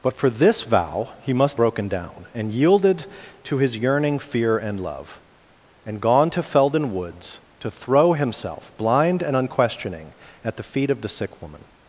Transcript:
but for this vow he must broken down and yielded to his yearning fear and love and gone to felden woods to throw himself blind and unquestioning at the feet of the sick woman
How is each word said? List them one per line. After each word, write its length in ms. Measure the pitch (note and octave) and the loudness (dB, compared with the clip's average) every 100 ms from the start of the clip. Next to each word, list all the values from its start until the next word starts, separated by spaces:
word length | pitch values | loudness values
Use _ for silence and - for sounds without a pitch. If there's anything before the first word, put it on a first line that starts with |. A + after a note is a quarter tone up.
but 160 | B2+ - | -4 0
for 120 | C3+ | 0
this 340 | A2+ F3+ A3+ | 4 2 2
vow 460 | - G#2+ E2 E2 A#2 - | 2 0 2 -6 -6 -8
he 120 | - | -4
must 260 | B2+ C#3 | 0 0
broken 340 | - A#2 A2 G2+ | 2 0 0 -4
down 380 | F#2+ F2 - F2+ | -6 -8 -16 -14
and 180 | A#2 A2 | -8 -6
yielded 560 | A2+ D#3 G3+ F#3+ F3 - - - - | 2 4 4 4 0 -6 -18 -20 -20
to 140 | - C#3 | -6 0
his 180 | C3+ A2+ | 0 0
yearning 420 | B2+ C#3+ D3 C#3+ | 0 2 0 -2
fear 380 | - A#2+ A2+ A2 | -4 -2 0 0
and 240 | A2 G2 | -2 -6
love 400 | F2 C#2 C#2+ - _ _ _ _ _ _ | -8 -10 -14 -20 _ _ _ _ _ _
and 160 | A2 G#2+ | -12 -4
gone 300 | A2+ B2+ D#3+ | 2 4 4
to 120 | F3 | 0
felden 480 | - C#3+ C#3 D#3 C#3 | 0 2 4 0 -2
woods 500 | F#2+ F2 F2 - - _ _ | -4 -6 -12 -16 -16 _ _
to 100 | A2 | -10
throw 420 | - - C3+ F3 | -10 2 4 4
himself 600 | D#3 C3+ - F2+ D2+ - - | 2 0 -4 -8 -10 -16 -4
blind 460 | A2 B2+ E3 F3+ | 2 4 2 0
and 140 | D3+ C3 | 0 -2
unquestioning 760 | B2+ - A#2+ - G#2 E2 D#2 - - - | 0 2 0 0 -8 -10 -16 -20 -20 -10
at 140 | A2+ - | -10 -8
the 60 | |
feet 280 | - C#3 C#3 | -6 -4 -2
of 100 | B2 | -2
the 80 | A2 | -4
sick 320 | - G2+ - | -6 -8 -8
woman 240 | D#2 D2+ - _ | -18 -18 -20 _